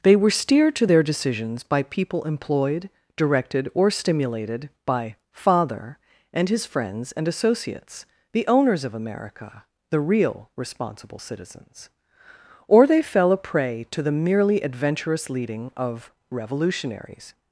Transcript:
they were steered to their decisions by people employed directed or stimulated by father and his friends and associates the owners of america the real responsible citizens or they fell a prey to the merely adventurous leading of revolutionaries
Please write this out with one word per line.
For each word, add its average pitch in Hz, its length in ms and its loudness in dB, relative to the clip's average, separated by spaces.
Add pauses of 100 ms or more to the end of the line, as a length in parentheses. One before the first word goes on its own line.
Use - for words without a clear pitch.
they 196 120 8
were 208 160 4
steered 302 460 2
to 226 100 2
their 165 180 6
decisions 120 580 -4
by 143 200 -2
people 175 420 -4
employed 151 680 -2 (260)
directed 139 580 0
or 196 160 4
stimulated 123 800 -4 (160)
by 117 300 -4 (140)
father 139 680 0 (340)
and 175 160 0
his 220 160 -2
friends 113 480 -6
and 160 160 -4
associates - 760 -4 (260)
the - 160 -2
owners 233 380 2
of 113 80 -8
america 110 720 -12 (240)
the 156 100 0
real 151 560 0
responsible 110 640 -10
citizens - 720 -16 (760)
or 233 180 10
they 311 160 4
fell 185 300 2
a 190 40 4
prey 127 540 -4
to - 100 -4
the 147 120 0
merely 196 500 2
adventurous 147 680 -4
leading 120 480 -8
of 120 360 -8 (180)
revolutionaries 127 1040 -6 (180)